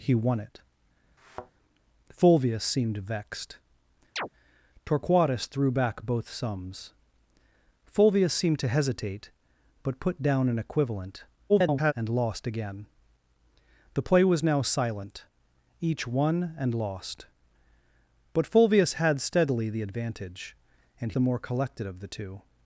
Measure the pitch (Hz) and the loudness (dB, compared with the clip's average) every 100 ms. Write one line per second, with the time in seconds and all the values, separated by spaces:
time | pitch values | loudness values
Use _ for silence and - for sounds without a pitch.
0 | - 120 117 117 107 - _ _ _ _ | 2 2 2 -2 -6 -18 _ _ _ _
1 | _ _ - - - _ _ _ _ _ | _ _ -16 -16 -16 _ _ _ _ _
2 | _ - 180 165 127 113 - 139 117 107 | _ 4 6 6 4 -2 -2 -2 0 -2
3 | 95 110 - - - - _ _ _ _ | -6 -8 -8 -14 -14 -18 _ _ _ _
4 | _ - - _ _ _ _ _ - 147 | _ -10 -10 _ _ _ _ _ -4 -2
5 | - 180 139 123 - 135 139 127 123 - | 2 4 4 0 -4 0 0 2 -2 -4
6 | 107 120 - - 117 98 92 92 - _ | -4 -4 -4 -8 -6 -6 -10 -12 -18 _
7 | _ _ _ _ _ _ _ _ _ - | _ _ _ _ _ _ _ _ _ 4
8 | 214 196 180 - 170 151 127 135 135 117 | 4 6 2 2 0 0 0 0 0 -2
9 | 104 101 - _ _ _ _ _ - 127 | -6 -8 -14 _ _ _ _ _ -8 -4
10 | 185 175 139 135 131 113 - - 127 104 | -4 -2 0 2 2 0 -2 -2 0 -4
11 | 92 - - _ _ 202 180 135 151 120 | -10 -14 -20 _ _ 2 4 2 0 0
12 | 113 120 117 - - 110 104 98 107 _ | -2 0 -2 -4 -6 -6 -8 -10 -16 _
13 | _ _ _ _ _ _ _ _ _ - | _ _ _ _ _ _ _ _ _ -6
14 | - 185 190 170 160 147 123 - 120 104 | 2 4 4 4 2 0 0 -2 -2 -4
15 | 101 - - _ _ _ _ _ 165 156 | -10 -16 -20 _ _ _ _ _ -4 -4
16 | - 127 151 170 175 160 131 117 107 95 | -4 0 0 0 -4 -4 -2 -2 -4 -8
17 | - - - _ _ _ _ _ _ _ | -12 -14 -18 _ _ _ _ _ _ _
18 | _ _ _ 160 156 226 226 208 175 - | _ _ _ -2 4 4 6 6 4 2
19 | 160 143 - 175 156 120 110 110 101 117 | 0 0 0 2 2 0 -2 -4 -4 -6
20 | 117 - 95 92 - - _ _ _ _ | -6 -8 -12 -12 -16 -18 _ _ _ _
21 | 117 131 127 123 - 123 135 - 98 92 | -4 0 0 0 -4 -4 -4 -6 -10 -8
22 | 98 - 98 98 _ _ | -12 -10 -12 -12 _ _